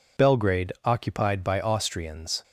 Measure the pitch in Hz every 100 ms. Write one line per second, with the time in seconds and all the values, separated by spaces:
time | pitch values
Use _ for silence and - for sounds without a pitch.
0 | _ - 135 131 104 92 90 - - 120
1 | - - 104 101 92 95 110 104 - -
2 | 80 80 80 - _